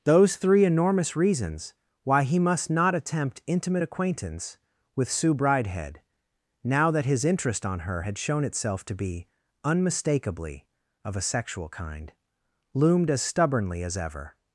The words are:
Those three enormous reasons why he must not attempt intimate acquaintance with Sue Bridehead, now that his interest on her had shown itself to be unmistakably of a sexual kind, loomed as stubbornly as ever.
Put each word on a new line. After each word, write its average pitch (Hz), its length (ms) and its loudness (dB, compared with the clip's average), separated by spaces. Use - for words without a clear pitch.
Those 180 320 6
three 196 300 6
enormous 175 500 2
reasons 127 600 0
why 139 200 4
he 147 160 2
must 175 300 2
not 170 260 2
attempt 147 500 -4
intimate 180 380 -2
acquaintance 160 760 -6
with 131 160 0
Sue 160 240 2
Bridehead, 107 640 0
now 143 280 2
that 151 140 0
his 131 200 0
interest 151 400 0
on 95 160 -4
her 85 220 -6
had 101 180 -6
shown 147 260 -2
itself 104 420 -4
to 107 80 -8
be 92 320 -6
unmistakably 139 1040 -2
of 104 120 -6
a 104 60 -2
sexual 98 480 -6
kind, 78 420 -12
loomed 165 360 4
as 135 120 0
stubbornly 107 600 0
as 87 140 -6
ever. 76 400 -8